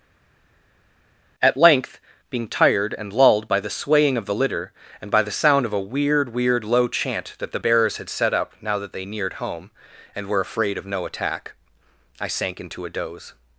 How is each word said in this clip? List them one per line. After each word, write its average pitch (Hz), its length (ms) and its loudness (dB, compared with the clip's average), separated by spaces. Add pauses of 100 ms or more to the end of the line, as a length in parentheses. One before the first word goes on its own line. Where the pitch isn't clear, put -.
(1400)
At 131 160 4
length, 147 420 4 (320)
being 117 160 -2
tired 104 500 2
and 101 160 -8
lulled 110 340 6
by 101 120 2
the 101 100 -4
swaying 143 480 2
of 104 80 -4
the 101 100 -2
litter 101 360 -2 (300)
and 104 100 -6
by 110 100 4
the 104 100 -4
sound 139 340 2
of 104 80 -4
a 101 80 0
weird 139 520 -2
weird, 123 300 0
low 120 240 2
chant 117 500 -6
that - 140 -8
the 110 80 -4
bearers 113 400 0
had 92 120 -10
set 110 240 0
up 92 280 -2
now 107 180 -2
that 101 140 -8
they 95 120 -6
neared 98 320 -6
home 92 360 -8 (440)
and 101 140 -8
were 101 120 2
afraid 101 360 -2
of 92 100 -8
no 92 200 -4
attack, 85 480 -6 (640)
I 104 80 -6
sank 95 300 -4
into 90 260 -10
a 85 60 -8
doze. 87 440 -8 (240)